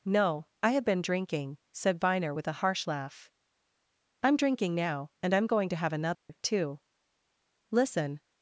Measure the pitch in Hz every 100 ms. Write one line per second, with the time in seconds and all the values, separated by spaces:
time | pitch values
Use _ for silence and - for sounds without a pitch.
0 | 196 208 190 151 - _ 220 277 233 185
1 | 170 185 185 151 135 147 _ - 196 170
2 | 185 185 160 147 160 151 190 190 - 147
3 | 135 - - _ _ _ _ _ _ _
4 | _ _ 254 294 277 262 185 170 170 143
5 | 143 _ 185 190 220 220 185 165 165 151
6 | 160 175 - - - 208 151 143 _ _
7 | _ _ _ _ _ _ _ 220 262 175
8 | 147 147 _ _